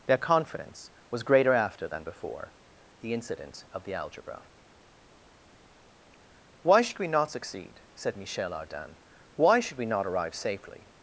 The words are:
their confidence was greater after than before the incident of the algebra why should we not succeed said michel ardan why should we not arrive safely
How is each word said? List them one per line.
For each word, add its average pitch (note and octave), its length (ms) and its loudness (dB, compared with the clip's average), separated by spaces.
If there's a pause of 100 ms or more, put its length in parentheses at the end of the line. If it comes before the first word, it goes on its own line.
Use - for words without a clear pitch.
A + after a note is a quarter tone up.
their C3 100 6
confidence - 720 -2 (200)
was A#2 140 -4
greater C3 300 6
after G#2 340 0
than D#2 160 -8
before - 500 -10 (480)
the A#2 120 -6
incident D#2+ 580 -8
of F#2+ 120 -10
the G2 100 -8
algebra - 500 -10 (2250)
why F#3+ 180 8
should A#3 160 -4
we F#3+ 100 -4
not D#3 240 2
succeed - 520 -12 (160)
said - 180 -4
michel F#2+ 380 -6
ardan D2+ 440 -10 (380)
why F#3 240 6
should G3 180 -6
we B2 80 -4
not G2+ 220 0
arrive F2 280 -2
safely - 520 -8 (160)